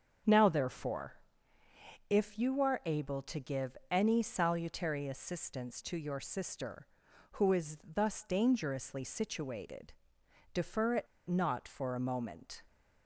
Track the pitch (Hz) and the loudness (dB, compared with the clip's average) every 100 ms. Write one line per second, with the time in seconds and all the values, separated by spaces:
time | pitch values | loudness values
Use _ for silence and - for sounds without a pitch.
0 | _ _ 214 214 208 151 127 - 127 85 | _ _ 6 8 8 6 0 -2 -4 -4
1 | 69 - - _ _ _ _ - - - | -6 -14 -20 _ _ _ _ -20 -20 -20
2 | _ 202 208 - 247 269 269 262 170 151 | _ 2 2 -2 0 2 2 2 0 -2
3 | 143 139 - 156 - 135 131 - - 180 | 0 -4 -4 -8 -2 -2 -2 -6 -2 2
4 | 214 226 220 - 170 170 170 - 170 147 | 4 4 2 0 0 0 -4 -4 -2 -2
5 | 143 135 - 175 - 135 123 - - 170 | -4 -6 -8 -8 -8 -8 -8 -10 -6 -6
6 | 147 139 - 196 185 - 117 - - _ | -4 -6 -6 -6 -6 -6 -8 -8 -18 _
7 | _ - - - 196 185 151 156 151 160 | _ -20 -20 2 4 4 0 -12 -6 0
8 | 208 - - 185 240 247 151 135 - 135 | 0 -2 -2 2 4 4 0 -4 -6 -8
9 | 127 - 220 - 135 113 82 67 - - | -8 -6 -4 -4 -4 -6 -8 -12 -14 -20
10 | _ _ _ - - - 165 220 226 240 | _ _ _ -20 -6 -4 -2 0 2 0
11 | - _ - 180 170 123 - - 131 123 | -2 _ -2 0 2 0 -6 -6 -4 0
12 | 127 127 113 82 - - - _ _ _ | 0 -2 -4 -8 -14 -18 -18 _ _ _